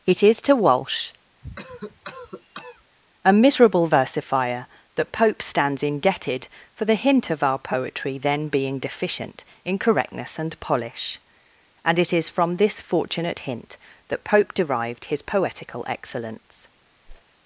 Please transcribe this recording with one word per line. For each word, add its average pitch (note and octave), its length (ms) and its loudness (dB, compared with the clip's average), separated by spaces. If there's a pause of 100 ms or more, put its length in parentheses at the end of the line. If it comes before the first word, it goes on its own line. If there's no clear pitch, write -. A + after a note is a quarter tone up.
It F#3 160 4
is G#3+ 200 6
to C#4 120 6
Walsh, C3+ 560 2 (2000)
a F#3+ 80 8
miserable G#3 580 6
versifier, C3 800 0 (300)
that D#3 160 -4
Pope A3+ 300 0
stands C#3+ 420 0
indebted C#3+ 640 -2 (240)
for - 140 -6
the A3 80 4
hint B3+ 340 2
of D3+ 160 -2
our C3+ 140 2
poetry C3 580 -6
then D3 320 0
being C3+ 300 0
deficient - 680 -6 (220)
in F#3+ 120 -2
correctness B2+ 600 -2
and D#3+ 220 -6
polish; - 600 -4 (640)
and E3 140 4
it F3+ 160 2
is E3 160 0
from F3 260 0
this G#3 240 0
fortunate - 600 -4
hint - 360 -10 (320)
that - 160 -6
Pope G#3 300 2
derived A#2+ 580 -4
his D3 80 -2
poetical C#3 680 -4
excellence. - 840 -10 (760)